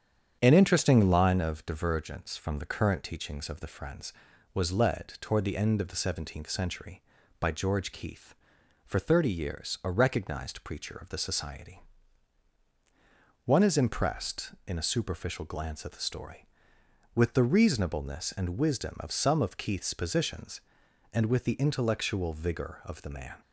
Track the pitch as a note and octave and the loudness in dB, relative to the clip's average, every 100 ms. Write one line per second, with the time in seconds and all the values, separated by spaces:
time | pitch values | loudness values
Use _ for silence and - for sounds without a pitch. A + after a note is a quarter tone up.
0 | _ _ _ _ B2 E3 G3 F3 - B2 | _ _ _ _ 8 10 8 6 6 8
1 | G2 F2 F#2 F#2 D#2+ D#2 - D2+ E2+ D#2+ | 8 6 6 4 0 -4 -6 -2 0 -2
2 | - D2 - - - D2 C#2 - G#2 F#2+ | -4 -12 -12 -10 -6 -6 -6 0 2 2
3 | - - - D2 - C#2+ - - C#2 C#2 | -4 -10 -8 -8 -8 -10 -12 -12 -12 -12
4 | - - - _ _ - E2+ G2 A2+ - | -16 -18 -20 _ _ -2 0 2 2 0
5 | - - - G#2+ G2+ F#2 G#2+ G#2+ F#2 - | -10 -14 0 0 0 0 2 2 0 -4
6 | F#2 F2 D#2 - D#2 - F2+ - - F2 | -4 -4 -8 -10 -8 -4 -4 -4 -14 -18
7 | _ _ _ _ E2+ D#2 F#2+ G2 - - | _ _ _ _ -4 0 0 0 -4 -10
8 | - - - _ _ _ _ _ _ G2 | -12 -12 -20 _ _ _ _ _ _ -2
9 | - E3+ D3 F2 D2 - - - F#2+ F#2 | 4 4 4 0 -4 -6 -10 -6 -2 4
10 | B2+ A#2 F#2+ - - - - D#2 - - | 4 2 -4 -8 -8 -12 -10 -10 -10 -14
11 | - - - - D2 C#2+ - - - _ | -10 -8 -4 -4 -6 -10 -16 -20 -20 _
12 | _ _ _ _ _ _ _ _ _ _ | _ _ _ _ _ _ _ _ _ _
13 | _ _ _ _ - D3 G3+ D3 A#2+ - | _ _ _ _ 2 6 6 4 2 2
14 | F2 - - - - - - E2+ - F#2 | -2 -2 -10 -10 -14 -16 -6 -4 -2 -2
15 | E2+ E2 F2 - D#2+ D2+ D#2+ D2+ D2+ - | -4 -6 -6 -8 -8 -6 -6 -8 -12 -10
16 | - D#2+ - - _ _ _ _ _ _ | -10 -8 -12 -16 _ _ _ _ _ _
17 | _ - A#2+ - B2 G3 A3+ A#2+ F2 D#2 | _ 0 2 4 4 6 4 4 -2 -2
18 | C#2 C#2+ - - F2+ F#2 D#3 B2+ E2 - | -6 -8 -8 -4 -4 0 -2 -2 -6 -8
19 | - - C#3 D#3 G#2+ - - F#2+ - - | -8 -2 0 2 0 -4 -6 -4 -6 -6
20 | E2+ E3 D3+ D#2 - - _ _ _ _ | -2 -2 -2 -8 -14 -16 _ _ _ _
21 | _ A2+ A2 B2 - A2+ D3 C#3+ A2+ G#2+ | _ -2 2 0 0 0 0 0 0 0
22 | - G2+ F2 D#2 E2+ E2 C#2+ - - D#2 | -2 -2 -2 -2 -4 -4 -8 -10 -12 -10
23 | D#2 C#2 B1+ - _ | -10 -10 -12 -16 _